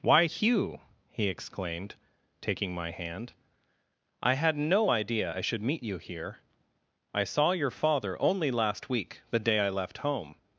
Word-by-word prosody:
"Why, 170 Hz, -, +8 dB
Hugh!" 210 Hz, +7 st, +2 dB, 0.3 s
he 105 Hz, -, -1 dB
exclaimed, 90 Hz, 0 st, -5 dB, 0.5 s
taking 90 Hz, -3 st, -1 dB
my 85 Hz, -1 st, -4 dB
hand. 85 Hz, +9 st, -7 dB, 0.9 s
"I 125 Hz, +2 st, +5 dB
had 160 Hz, +2 st, +3 dB
no 185 Hz, +9 st, +4 dB
idea 110 Hz, -2 st, +1 dB
I 95 Hz, -, -3 dB
should 110 Hz, +2 st, -1 dB
meet 140 Hz, +6 st, -1 dB
you 100 Hz, -6 st, -4 dB
here -, -, -8 dB, 0.8 s
I -, -, +3 dB
saw 150 Hz, +4 st, +3 dB
your 145 Hz, -8 st, 0 dB
father 135 Hz, -13 st, 0 dB
only 165 Hz, -8 st, +3 dB
last 110 Hz, -2 st, 0 dB
week, 120 Hz, -8 st, -3 dB
the 115 Hz, -, +3 dB
day 110 Hz, -1 st, +3 dB
I 100 Hz, -, +3 dB
left 95 Hz, -1 st, -4 dB
home." 135 Hz, -, -3 dB
115 Hz, 160 wpm, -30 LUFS, 95-150 Hz, 0.9 s, Why